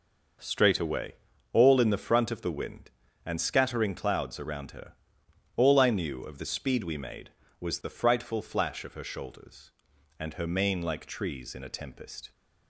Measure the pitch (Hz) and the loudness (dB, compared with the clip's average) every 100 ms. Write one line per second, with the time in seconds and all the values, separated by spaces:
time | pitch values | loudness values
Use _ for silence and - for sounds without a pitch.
0 | _ _ _ _ - - 104 95 82 71 | _ _ _ _ -10 4 4 4 0 -2
1 | 52 - _ _ _ 113 131 135 113 101 | -6 -14 _ _ _ 6 8 8 4 2
2 | - 117 113 113 92 71 60 50 - _ | 2 2 2 -2 -4 -4 -6 -8 -20 _
3 | _ _ - 85 - 135 127 123 107 87 | _ _ -6 -4 0 2 2 0 -2 0
4 | 104 92 69 - 73 73 69 58 - _ | 0 0 -2 -6 -8 -8 -8 -14 -16 _
5 | _ _ _ _ _ - 131 139 127 104 | _ _ _ _ _ 2 6 6 4 2
6 | 80 64 67 71 78 - 135 127 90 76 | -2 -4 -8 -8 -6 -4 0 0 0 -4
7 | 64 55 53 _ _ _ 87 - 80 - | -6 -10 -14 _ _ _ -6 -4 -8 0
8 | 117 123 - 110 - 104 82 - 80 78 | 2 2 -2 -6 -2 -2 0 -4 -10 -10
9 | 71 80 67 - - - - _ _ _ | -10 -8 -10 -12 -20 -20 -20 _ _ _
10 | _ _ 80 - 85 90 101 92 85 78 | _ _ -8 -4 -2 0 0 0 -2 -4
11 | - - 95 67 58 65 65 - 71 - | -8 -6 -4 -4 -10 -12 -10 -10 -10 -12
12 | 69 - - _ _ _ | -14 -14 -18 _ _ _